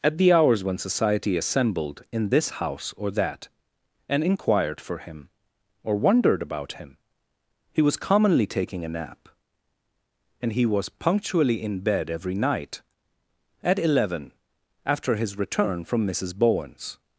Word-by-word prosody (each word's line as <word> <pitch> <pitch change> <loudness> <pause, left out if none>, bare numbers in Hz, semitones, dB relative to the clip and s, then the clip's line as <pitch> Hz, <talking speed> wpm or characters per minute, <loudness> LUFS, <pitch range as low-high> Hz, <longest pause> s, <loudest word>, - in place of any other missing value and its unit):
At 150 +1 +2
the 180 -1 +7
hours 125 - +5
when 95 0 -3
society 105 0 0
assembled 85 - -1
in 110 -3 -2
this - - +3
house - - -5
or 100 -1 -4
that 105 - -3 0.6
and 140 +3 +1
inquired 190 +3 +1
for - - -7
him, 75 -4 -15 0.5
or 105 -1 0
wondered 210 - +4
about - - -6
him, - - -16 0.7
he 155 - +2
was 145 -1 +3
commonly 195 - +4
taking 90 -2 -4
a - - -5
nap, 80 -4 -9 1.1
and 115 -3 -2
he 125 0 +2
was 105 -3 0
punctually 165 - +1
in 105 -4 -4
bed 105 -4 0
every 90 +3 -4
night 100 - -2 0.8
at 185 +2 +2
eleven, 105 - 0 0.5
after 130 -6 0
his 105 -3 -4
return 95 -3 -1
from 110 +2 -1
Missus 95 -1 -3
Bowen's. 95 - -1
105 Hz, 145 wpm, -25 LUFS, 95-145 Hz, 1.1 s, the